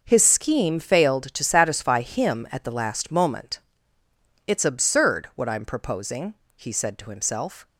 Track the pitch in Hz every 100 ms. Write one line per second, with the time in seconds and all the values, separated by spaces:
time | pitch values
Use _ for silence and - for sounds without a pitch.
0 | - 233 - - - 311 170 160 - 180
1 | 143 135 135 - - 170 165 147 - 123
2 | 120 - 233 113 117 131 - 117 110 -
3 | - 165 175 107 - - _ _ _ _
4 | _ _ _ _ - 202 156 127 - -
5 | 269 87 - - 120 110 107 120 - 101
6 | 101 123 196 - _ _ 120 107 110 101
7 | - 101 - 110 170 - -